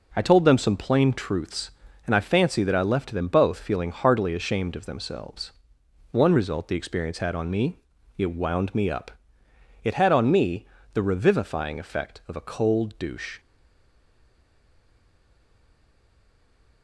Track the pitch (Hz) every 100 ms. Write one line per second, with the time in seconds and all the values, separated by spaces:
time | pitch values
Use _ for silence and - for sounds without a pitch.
0 | _ - - 180 156 131 - 101 - 135
1 | 135 127 - 95 76 - - _ - -
2 | - 104 - 175 180 - 95 92 95 127
3 | - 104 87 156 107 - - 98 85 -
4 | 131 120 92 85 - 101 90 78 - 71
5 | - 62 50 - - _ _ _ _ _
6 | - 113 165 160 92 78 - 87 - 92
7 | 82 85 90 85 85 95 139 - _ _
8 | _ - 92 85 85 87 95 113 98 69
9 | - - _ _ _ _ - - 110 127
10 | 185 147 117 190 101 87 - _ - 113
11 | 98 92 143 185 98 80 76 76 - -
12 | 71 - - - - - 110 110 110 -
13 | 80 62 - - _ _ _ _ _ _
14 | _ _ _ _ _ _ _ _ _ _
15 | _ _ _ _ _ _ _ _ _ _
16 | _ _ _ _ _ _ _ _